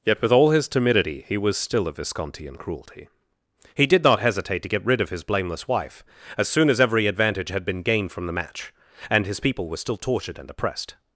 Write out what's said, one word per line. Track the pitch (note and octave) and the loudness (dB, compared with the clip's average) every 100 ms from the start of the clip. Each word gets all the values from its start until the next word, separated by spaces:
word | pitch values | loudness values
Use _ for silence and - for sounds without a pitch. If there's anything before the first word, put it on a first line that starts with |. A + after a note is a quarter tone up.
Yet | - G#2+ | 2 2
with | A2+ | 6
all | B2 D3+ | 6 6
his | D#3 C#3+ | 4 2
timidity | C3 B2 A2 D#2 C#2 - | 2 4 2 0 -6 -6
he | G2+ | 0
was | G2+ G2 | 0 -2
still | - A#2 E2+ | -2 -2 -2
a | |
Visconti | D2+ D2+ - D2+ - D2 | -6 -8 -6 -8 -10 -14
in | |
cruelty. | - - E2 - - - _ _ _ _ _ _ | -12 -8 -10 -12 -20 -20 _ _ _ _ _ _
He | - | 2
did | C#3 F#3 | 4 6
not | D3+ A2+ | 6 6
hesitate | A#2 F#2+ - F2+ | 2 0 -4 -4
to | F#2+ | -2
get | G#2 | -2
rid | G#2 B2 | 0 0
of | F#2 | 0
his | F2 | -4
blameless | D#2+ G2 F2+ E2 - | -2 -2 -2 -6 -2
wife, | A#2 D2+ - _ - - - | -4 -4 -14 _ -20 -10 -4
as | G#2 | 0
soon | D#3 D#3 | 4 4
as | A#2 | 4
every | B2 A2+ G#2 | 4 4 2
advantage | F#2+ A2 F#2+ F2+ | 2 0 0 -4
had | F#2+ | -4
been | F2+ F#2 | -4 -4
gained | F2 A2+ F#2+ | 0 0 -2
from | - | -6
the | F2 | -6
match, | F2 D#2+ - - _ _ - - | -6 -6 -12 -16 _ _ -20 0
and | A2 | 0
his | G2 G2+ | 0 -2
people | C#3 B2 E2+ | -2 -2 -6
were | D#2+ | -6
still | - A2 | -6 -6
tortured | - A2+ - - | -2 -4 -4 -12
and | C#2 | -14
oppressed. | - G#2+ - - - _ | -6 -6 -6 -14 -16 _